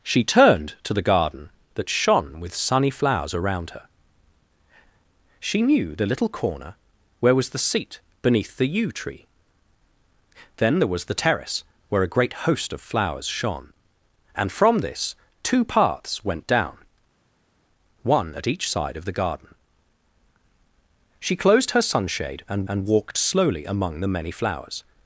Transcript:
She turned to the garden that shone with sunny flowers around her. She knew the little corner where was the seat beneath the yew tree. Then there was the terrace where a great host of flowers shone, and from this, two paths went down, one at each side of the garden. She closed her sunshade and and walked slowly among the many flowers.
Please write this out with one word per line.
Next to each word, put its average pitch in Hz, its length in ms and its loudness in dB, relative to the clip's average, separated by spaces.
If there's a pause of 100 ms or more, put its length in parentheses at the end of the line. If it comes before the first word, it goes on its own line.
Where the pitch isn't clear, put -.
She - 200 2
turned 110 500 4 (100)
to - 100 -4
the 101 80 2
garden 82 480 0 (260)
that 104 140 -4
shone 95 500 0
with 87 160 -10
sunny 135 340 0
flowers 123 440 -2
around 90 380 -2
her. - 120 -16 (1600)
She - 220 -2
knew 226 340 2
the 104 100 0
little 127 240 0
corner 78 460 -6 (440)
where 123 160 6
was 131 140 0
the 135 100 -6
seat - 400 -2 (220)
beneath - 360 2
the 127 100 2
yew 185 240 -2
tree. - 360 -10 (1300)
Then 120 220 2
there 151 80 2
was 90 180 -2
the 127 100 -4
terrace - 480 -2 (260)
where 98 140 2
a 87 140 0
great 123 160 2
host - 400 -2
of - 80 -12
flowers 90 460 -2
shone, 76 460 -6 (600)
and 98 160 -2
from 226 280 4
this, - 360 -6 (280)
two 247 220 2
paths - 580 0
went 85 240 -4
down, 107 300 0 (1300)
one 110 320 2
at 73 120 -4
each - 220 -4
side 76 280 -4
of 90 80 -10
the 98 60 -4
garden. 87 380 -4 (1700)
She - 160 -2
closed 214 360 4
her 151 100 2
sunshade 80 680 -2
and 98 220 -4
and 98 220 -4
walked 107 300 2
slowly 147 480 0
among 90 360 -4
the 98 60 -2
many 87 240 -2
flowers. 85 520 -6 (240)